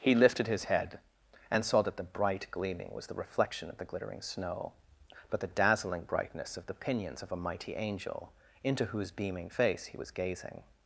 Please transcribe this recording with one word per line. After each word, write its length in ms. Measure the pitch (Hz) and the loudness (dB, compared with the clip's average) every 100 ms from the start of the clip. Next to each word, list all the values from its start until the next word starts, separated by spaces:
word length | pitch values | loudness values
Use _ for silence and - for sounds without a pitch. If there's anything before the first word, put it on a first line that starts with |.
He 140 | 135 | 6
lifted 320 | 120 123 - 110 | 10 8 8 0
his 160 | 104 | 0
head, 340 | - 90 - - _ _ _ - - | 2 0 0 -10 _ _ _ -20 0
and 120 | 110 | 0
saw 200 | 107 113 | 4 4
that 120 | 101 | 4
the 60 | 90 | -2
bright 460 | 87 - 101 95 - | -10 0 0 0 -6
gleaming 400 | 90 95 90 - | -4 -2 -4 -8
was 140 | - | -10
the 80 | - | -8
reflection 560 | - 95 - 104 - 82 | -8 -4 2 2 0 -10
of 80 | - | -10
the 80 | |
glittering 380 | - - 104 98 | -8 -6 -6 -8
snow, 500 | - - 90 87 - - _ - - - - | -8 -6 -4 -4 -8 -12 _ -20 -20 -20 -4
but 120 | 107 | -4
the 60 | 87 | -2
dazzling 560 | - 101 110 95 87 | 4 6 6 2 -4
brightness 520 | - - - - - - | -2 -2 -2 -6 -8 -8
of 100 | 90 | -10
the 60 | |
pinions 480 | 92 - 123 90 65 | -6 -2 -2 -4 -8
of 120 | 98 | -8
a 20 | 90 | -4
mighty 400 | 87 85 - - | -4 -6 -8 -4
angel, 560 | 107 98 - - - _ - _ | -4 -4 -6 -8 -12 _ -20 _
into 220 | 131 135 113 | -2 0 0
whose 260 | 107 95 | -2 -4
beaming 380 | - 101 90 87 | -4 -4 -4 -4
face 340 | - 120 85 - | 2 2 2 -6
he 100 | |
was 160 | - - | -10 -8
gazing. 500 | - 92 90 - - - _ | -4 -4 -4 -8 -12 -18 _